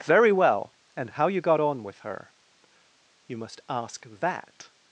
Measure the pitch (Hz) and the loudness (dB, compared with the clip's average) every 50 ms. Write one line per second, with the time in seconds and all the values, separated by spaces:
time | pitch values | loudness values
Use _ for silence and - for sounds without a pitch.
0 | - 147 160 208 240 220 202 185 180 143 107 101 - - _ _ _ _ _ 151 | 2 4 4 6 6 6 4 4 4 4 2 2 -4 -10 _ _ _ _ _ -10
1 | 131 - - - 151 180 202 180 160 175 160 151 151 147 143 123 107 98 - _ | -10 -10 -2 -2 -2 0 0 -2 2 2 2 2 2 -2 -2 -4 -10 -14 -14 _
2 | - 107 95 - - _ _ _ _ _ _ _ _ _ _ _ _ _ _ _ | -12 -12 -10 -12 -14 _ _ _ _ _ _ _ _ _ _ _ _ _ _ _
3 | _ _ _ _ _ - 127 113 113 107 - - _ - 139 120 117 110 - - | _ _ _ _ _ -14 -12 -12 -12 -14 -16 -20 _ -8 -8 -8 -8 -8 -14 -18
4 | - 123 107 95 - 175 180 - - _ _ _ - _ _ _ _ _ | -20 -20 -12 -6 -6 -6 -6 -6 -14 _ _ _ -20 _ _ _ _ _